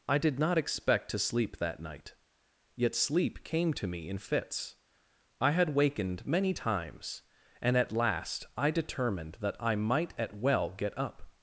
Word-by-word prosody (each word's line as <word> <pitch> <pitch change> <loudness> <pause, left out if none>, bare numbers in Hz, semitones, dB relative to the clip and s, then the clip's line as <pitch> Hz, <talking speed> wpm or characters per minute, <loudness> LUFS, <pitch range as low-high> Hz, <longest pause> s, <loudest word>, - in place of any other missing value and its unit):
"I 140 - +5
did 145 -2 +1
not 165 +3 +3
expect 160 - +2
to - - -2
sleep 120 -2 +1
that 85 -3 -3
night, 75 -2 -11 0.6
yet 120 -1 +1
sleep 165 +5 +2
came 165 0 +1
to 100 - -3
me 85 -2 -6
in 95 - -3
fits. 95 - -3 0.6
I 130 +4 +5
had 170 -2 +3
wakened 105 -11 +1
many 185 +6 +2
times, 100 - -4 0.4
and 125 +1 +3
at 125 - +3
last 110 -6 0
I 145 +2 +3
determined 120 - -2
that 100 -1 -1
I 115 -2 +1
might 125 +11 0
at 110 -3 -3
well 130 +3 +2
get 100 +2 -4
up. - - -6
120 Hz, 170 wpm, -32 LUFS, 100-150 Hz, 0.6 s, I